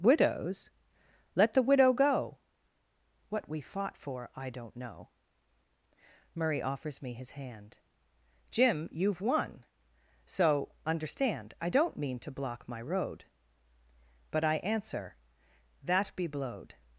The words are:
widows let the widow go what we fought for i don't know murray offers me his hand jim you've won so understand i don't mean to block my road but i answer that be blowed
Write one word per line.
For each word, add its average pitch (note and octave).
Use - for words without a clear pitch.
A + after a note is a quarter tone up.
widows F3
let G#3+
the C4+
widow C4
go A#3+
what G#3
we D3+
fought -
for B2+
i C3
don't A#2+
know G#2+
murray D#3+
offers C#3
me B2
his B2
hand A#2
jim G3
you've F3+
won G#3+
so D3+
understand D#3
i E3+
don't D4
mean C3+
to C#3+
block C3
my A#2
road B2
but D#3
i D#3
answer D#3+
that F#3
be F3+
blowed C3